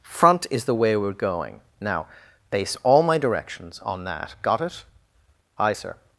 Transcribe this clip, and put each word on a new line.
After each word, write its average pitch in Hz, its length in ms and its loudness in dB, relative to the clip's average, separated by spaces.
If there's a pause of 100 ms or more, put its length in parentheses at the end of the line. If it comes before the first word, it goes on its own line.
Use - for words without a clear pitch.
Front - 480 4
is 117 160 -2
the 123 100 0
way 110 220 4
we're 101 160 -2
going 85 480 -4 (180)
now 95 280 -4 (440)
base 98 320 -4
all 135 180 6
my 165 160 2
directions 92 680 -4
on 92 200 -6
that 82 360 -8
got 107 180 0
it?" 170 240 -8 (760)
"Aye, 107 140 2
sir." 90 240 -10 (220)